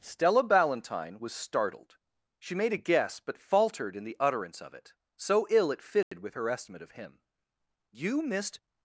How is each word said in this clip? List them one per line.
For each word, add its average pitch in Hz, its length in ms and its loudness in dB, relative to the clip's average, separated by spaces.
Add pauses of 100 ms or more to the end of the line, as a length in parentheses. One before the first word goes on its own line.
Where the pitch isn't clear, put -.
Stella 196 380 2
Ballantyne 117 800 0
was 113 140 -8
startled. - 640 -4 (420)
She - 160 -10
made 214 160 0
a 202 60 -2
guess 143 420 2
but - 180 -10
faltered 190 600 0
in 101 80 -10
the 110 160 -10
utterance 123 420 -2
of 69 100 -14
it, - 220 -20 (220)
so 208 340 0
ill 202 220 4
it 127 100 -6
fitted - 380 -2
with 104 160 -10
her 117 160 -4
estimate 101 320 -8
of - 180 -18
him. 71 220 -16 (680)
"You 196 300 -4
missed 208 400 -6 (240)